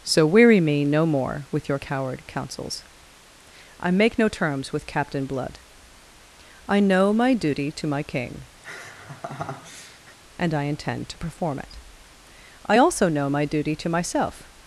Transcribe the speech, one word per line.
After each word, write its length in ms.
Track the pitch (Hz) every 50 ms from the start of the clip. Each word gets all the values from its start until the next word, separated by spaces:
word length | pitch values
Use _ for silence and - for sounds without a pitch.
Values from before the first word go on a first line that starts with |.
| -
So 220 | - - 165 156
weary 340 | 156 175 220 240 233 226 196
me 240 | 165 151 147 143 143
no 220 | 143 147 151 165
more 420 | 165 151 135 127 117 113 147 139 -
with 180 | - 151 - -
your 100 | 143
coward 460 | 139 - - 143 135 135 131 131 135 -
counsels. 580 | - - 139 131 135 - - 135 - - - - - - - - - - - - - - - - - - - - - - -
I 100 | - 180
make 260 | 180 190 214 233 -
no 120 | - 220 214
terms 440 | - - 185 156 139 135 135 -
with 140 | - 151 -
Captain 380 | - - 156 143 - - 143 135
Blood. 340 | 131 139 127 127 - - - - - - - - - - - - - - - - - - - - - - - -
I 140 | - 196 202
know 320 | 202 196 190 185 190 202
my 200 | 214 220 240 262
duty 380 | 262 202 165 151 135 143 143 147
to 140 | - - -
my 160 | 156 143 143
King, 420 | 147 - - 139 120 - - 139 127 - - - - - - - - - - - - - 139 - - - 143 131 - - 135 - - - - - - - - - - - - - - - - -
and 140 | 175 170
I 120 | 156 147 143
intend 440 | 143 151 - - - 120 120 123 -
to 100 | - -
perform 400 | - 160 - - 180 160 135 135
it. 200 | - - - - - - - - - - - - - - - - - - - - -
I 120 | - 208
also 320 | 233 277 349 - - 214 175
know 200 | 156 143 143 139
my 160 | 143 143 151
duty 300 | 147 - 151 147 151 151
to 120 | - - 175
myself. 560 | 165 170 175 - - 302 214 - - - - - - - -